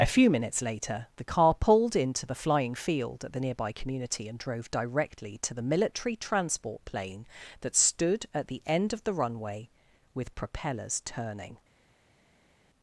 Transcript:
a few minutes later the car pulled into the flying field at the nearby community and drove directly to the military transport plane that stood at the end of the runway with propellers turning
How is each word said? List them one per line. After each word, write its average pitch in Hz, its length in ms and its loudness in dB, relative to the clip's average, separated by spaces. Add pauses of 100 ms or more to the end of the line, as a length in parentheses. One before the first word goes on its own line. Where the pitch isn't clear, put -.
a 131 160 4
few 254 140 10
minutes 117 320 0
later 113 420 -4 (120)
the - 140 -10
car 160 220 8
pulled 226 420 6
into 131 300 2
the - 160 -6
flying 143 320 2
field 127 500 -2
at - 100 -10
the 127 60 -4
nearby 123 320 -2
community 127 560 -6
and 113 120 -10
drove 117 320 -6
directly 120 720 -2
to - 100 -6
the 120 80 -6
military 175 560 0
transport 175 720 -4
plane 98 420 -8 (360)
that 127 120 -6
stood - 580 2
at 147 140 -2
the - 180 -8
end 185 280 2
of 214 100 -6
the 214 100 -2
runway 117 580 -4 (440)
with 127 220 -6
propellers - 680 -4
turning 110 540 -8 (1200)